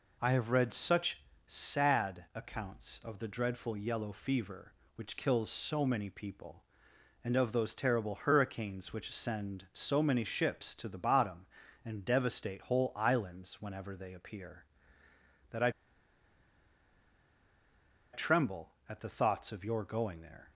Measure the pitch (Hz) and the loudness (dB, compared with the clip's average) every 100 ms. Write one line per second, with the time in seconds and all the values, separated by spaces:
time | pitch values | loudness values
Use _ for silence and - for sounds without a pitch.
0 | _ _ 123 131 113 127 120 - - - | _ _ 2 2 4 4 4 2 4 4
1 | - - - - _ - - 143 143 127 | 4 -6 -14 -20 _ 0 2 4 4 4
2 | 98 90 - 113 - 120 101 - - - | 2 -6 -10 -12 -6 -6 -6 -8 -10 -8
3 | 117 101 113 120 123 117 123 104 107 113 | -10 -6 -6 0 -2 0 -4 -4 -2 -2
4 | 107 98 - 135 95 92 - _ _ - | -4 -6 0 0 0 -10 -14 _ _ -12
5 | 110 - 143 120 110 - - 151 139 117 | -10 -4 2 2 2 -4 -2 0 2 0
6 | 101 - 101 90 87 85 _ _ _ - | -2 -6 -10 -8 -14 -16 _ _ _ -20
7 | _ _ 120 123 120 117 110 - 135 120 | _ _ 0 2 2 2 0 0 2 2
8 | 107 98 - 147 131 - 107 95 - 110 | 0 -2 4 4 4 0 -6 -6 -8 -8
9 | - - - 107 101 95 - - - 143 | -6 -4 -2 -2 -4 -6 -10 -8 0 2
10 | 156 123 113 - 160 - - - 110 92 | 4 2 0 0 0 0 -10 -8 -8 -2
11 | 110 135 104 87 90 - - - 117 107 | 4 4 4 -2 -18 -20 -20 -14 -8 -6
12 | 95 127 123 - 104 95 - 127 127 - | 2 4 4 0 -6 -8 0 2 2 2
13 | 110 127 95 90 90 - 104 98 98 92 | 2 2 0 -10 -12 -8 -8 -6 -8 -8
14 | 92 90 - 101 87 85 _ _ _ _ | -10 -12 -12 -10 -10 -16 _ _ _ _
15 | - _ _ _ _ 113 120 - _ _ | -20 _ _ _ _ 0 0 0 _ _
16 | _ _ _ _ _ _ _ _ _ _ | _ _ _ _ _ _ _ _ _ _
17 | _ _ _ _ _ _ _ _ _ _ | _ _ _ _ _ _ _ _ _ _
18 | _ - - 165 123 90 82 _ - 107 | _ -8 2 4 4 -2 -10 _ -14 -10
19 | 104 - 120 98 - 104 101 113 98 110 | -10 2 2 2 -4 -8 -2 -4 -2 -2
20 | 110 82 80 - - | -2 -4 -14 -18 -20